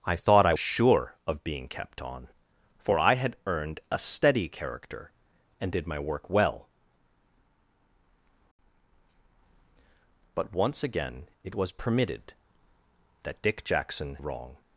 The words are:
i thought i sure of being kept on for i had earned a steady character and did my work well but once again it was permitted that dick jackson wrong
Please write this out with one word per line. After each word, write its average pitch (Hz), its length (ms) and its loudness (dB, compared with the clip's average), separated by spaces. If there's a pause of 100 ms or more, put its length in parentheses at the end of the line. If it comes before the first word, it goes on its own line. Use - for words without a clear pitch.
i 90 100 0
thought 104 300 8
i 85 120 4
sure 113 580 2 (100)
of 78 180 -6
being 67 240 -8
kept - 340 -12
on 64 260 -12 (500)
for 98 200 2
i 90 160 6
had 127 220 -2 (100)
earned 78 340 -4 (120)
a - 60 -2
steady 127 500 2
character - 640 -10 (480)
and 95 120 -4
did 82 140 -2
my 78 120 -4
work 73 300 -4
well 98 400 2 (3750)
but - 180 -2
once 107 300 0
again 76 460 -6 (160)
it - 100 -10
was 95 180 -2
permitted 113 600 -2 (880)
that - 200 -10
dick - 220 -2
jackson 73 540 -4
wrong 67 420 -10 (180)